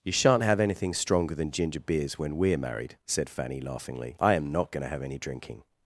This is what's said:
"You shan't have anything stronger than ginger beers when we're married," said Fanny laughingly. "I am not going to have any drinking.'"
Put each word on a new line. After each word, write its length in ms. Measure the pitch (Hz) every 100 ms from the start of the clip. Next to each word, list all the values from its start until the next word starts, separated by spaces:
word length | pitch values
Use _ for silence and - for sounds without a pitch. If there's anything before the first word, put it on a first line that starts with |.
"You 80 | 90
shan't 320 | - 135 123
have 160 | 110 104
anything 340 | 104 95 92
stronger 420 | 87 - 90 82
than 160 | 80 78
ginger 280 | 71 82 73
beers 380 | - 78 71 -
when 200 | 73 78
we're 200 | 95 80
married," 400 | 64 57 62 -
said 240 | - - 71
Fanny 320 | - 64 67
laughingly. 540 | 65 64 - 64 60 82
"I 140 | 104
am 180 | 90 71
not 200 | 80 82
going 120 | 73
to 60 | 67
have 140 | 73
any 160 | 67 67
drinking.'" 440 | - 64 - 55 _ _